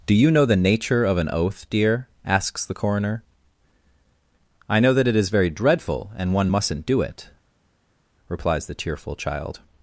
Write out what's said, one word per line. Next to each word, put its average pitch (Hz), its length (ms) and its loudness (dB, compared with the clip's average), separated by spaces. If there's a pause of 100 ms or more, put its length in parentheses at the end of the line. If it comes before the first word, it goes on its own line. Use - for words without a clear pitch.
Do 104 80 2
you 127 180 6
know 151 140 4
the 113 100 2
nature 110 500 2
of 95 120 2
an 80 120 -2
oath, 87 400 -2
dear?" 110 380 0 (180)
asks - 400 -2
the - 80 -10
coroner." 104 500 -4 (1500)
I 107 100 2
know 131 140 4
that 127 140 2
it 117 80 0
is 104 140 2
very 95 200 2
dreadful, 101 680 -2
and 92 180 -2
one 95 180 2
mustn't 92 360 -2
do 127 160 0
it," - 280 -8 (1000)
replies 82 380 -4
the 73 80 -10
tearful 73 400 -8
child. 71 460 -8 (220)